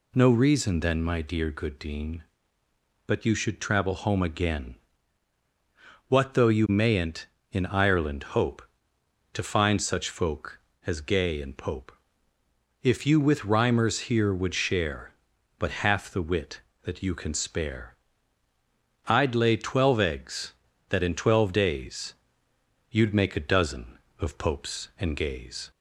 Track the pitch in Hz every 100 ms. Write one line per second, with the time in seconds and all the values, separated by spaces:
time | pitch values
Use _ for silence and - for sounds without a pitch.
0 | _ 127 127 117 139 143 117 85 82 80
1 | 82 85 76 82 80 76 80 71 78 73
2 | 76 82 - _ _ _ _ _ _ _
3 | - 104 113 104 - 95 - 101 95 95
4 | 107 98 87 80 85 76 62 - _ _
5 | _ _ _ _ _ _ _ _ - -
6 | _ 131 131 - 117 110 104 101 113 101
7 | 82 82 - _ _ 98 90 95 98 92
8 | 76 71 - 120 78 - - _ _ _
9 | _ _ _ - - 110 104 101 - 90
10 | - - 85 76 - - _ _ - 82
11 | 76 98 90 76 69 69 - 69 - _
12 | _ _ _ _ _ _ _ _ 127 113
13 | 139 156 143 147 101 107 120 117 113 -
14 | - 113 104 92 92 - - 92 80 65
15 | - _ _ _ _ _ 80 - 104 101
16 | - 98 80 87 73 - _ _ - 87
17 | 95 85 80 76 - 85 76 65 62 _
18 | _ _ _ _ _ _ _ _ _ _
19 | - 113 139 117 117 110 - 135 135 117
20 | 92 69 - - - _ _ _ _ 95
21 | 87 85 117 110 104 101 95 69 64 -
22 | - _ _ _ _ _ _ _ _ 107
23 | 110 104 95 - 76 95 80 67 58 -
24 | _ _ 76 - 85 73 - - - -
25 | 87 71 76 65 62 - - _